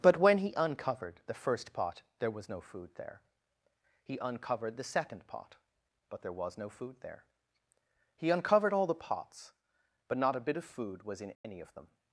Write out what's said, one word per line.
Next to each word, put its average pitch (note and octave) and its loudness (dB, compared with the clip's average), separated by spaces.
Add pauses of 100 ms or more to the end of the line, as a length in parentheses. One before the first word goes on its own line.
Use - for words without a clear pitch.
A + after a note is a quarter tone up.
But F3 10
when G3 8
he G3 -2
uncovered C3 -2
the - -6
first - -2
pot F2+ -2 (180)
there A2+ 0
was G#2 -10
no F#2+ -6
food F2 -14
there; - -12 (840)
he C3+ -8
uncovered A#2 -2
the B2+ -8
second - -4
pot, - -12 (520)
but - -10
there F#2 -6
was F2+ -6
no G#2 -8
food B2+ -12
there; - -14 (920)
he E3 -2
uncovered G3+ 4
all G3 2
the E3 0
pots, - -8 (560)
but B2+ -2
not C3 4
a A#2+ -4
bit D3 0
of E3 -6
food G2 -8
was G2+ -6
in G2+ -8
any G2+ -12
of D#2+ -14
them. D2 -16 (260)